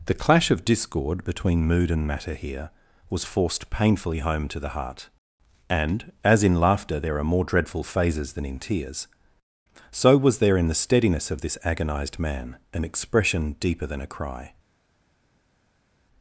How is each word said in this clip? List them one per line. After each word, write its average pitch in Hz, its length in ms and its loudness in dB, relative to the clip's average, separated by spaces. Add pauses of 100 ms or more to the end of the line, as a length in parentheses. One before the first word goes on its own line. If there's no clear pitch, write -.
The 117 80 -2
clash - 340 2
of 101 160 0
discord 82 580 -2
between 85 440 0
mood 85 240 2
and 78 160 0
matter 73 260 -6
here 71 380 -10 (400)
was 92 120 -4
forced - 480 -2
painfully 90 500 0
home 76 280 -2
to 73 120 -8
the 71 100 -6
heart; 67 400 -10 (580)
and, 85 460 -2 (100)
as 107 180 6
in 92 160 6
laughter 85 420 2
there 76 180 -4
are 78 160 0
more 90 100 2
dreadful 80 400 0
phases 78 480 -2
than 73 140 -8
in 67 140 -10
tears, 71 480 -6 (840)
so 131 240 6
was 135 220 4
there 101 180 6
in 85 120 4
the 80 120 0
steadiness 110 500 2
of 71 120 -6
this - 240 -6
agonized 76 520 -2
man 67 380 -6 (160)
an 82 140 -4
expression 82 760 -2
deeper 85 260 -2
than 71 140 -8
a 67 80 -10
cry. 65 460 -10 (1700)